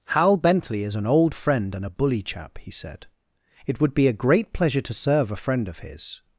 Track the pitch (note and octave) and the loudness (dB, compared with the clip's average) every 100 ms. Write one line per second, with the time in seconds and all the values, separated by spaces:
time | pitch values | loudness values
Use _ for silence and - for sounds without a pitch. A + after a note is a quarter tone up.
0 | - D3+ F3+ G3 - F#3 - G#2+ G#2 G#2 | -2 2 4 4 4 2 0 -4 -4 -2
1 | G#2 D3+ E3 - - C3 G2 F#2+ F#2+ - | 2 4 4 0 0 0 0 -6 -10 -2
2 | C#3 A#2+ - F2 D#2 - - - - C#2+ | 0 0 -4 -10 -12 -14 -10 -8 -10 -14
3 | - _ _ _ _ _ - B2+ D3 C#3+ | -20 _ _ _ _ _ -6 0 0 4
4 | C3+ G#2+ B2+ F#3 A3 - E3 C3 - A2+ | 2 2 2 2 2 -2 0 0 -4 -4
5 | C#3+ D3 G#2+ G2+ - B2+ G2 E2 - - | 2 2 0 -4 -2 -2 -4 -8 -14 -12
6 | - - _ | -14 -14 _